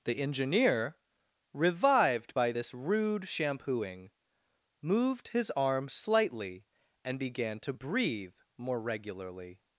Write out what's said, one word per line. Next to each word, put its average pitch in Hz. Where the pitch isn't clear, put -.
The 117
engineer, 139
revived 175
by 120
this 120
rude 202
shampooing, 117
moved 240
his 233
arm 135
slightly 117
and 131
began 120
to 143
breathe 131
more 123
regularly. 95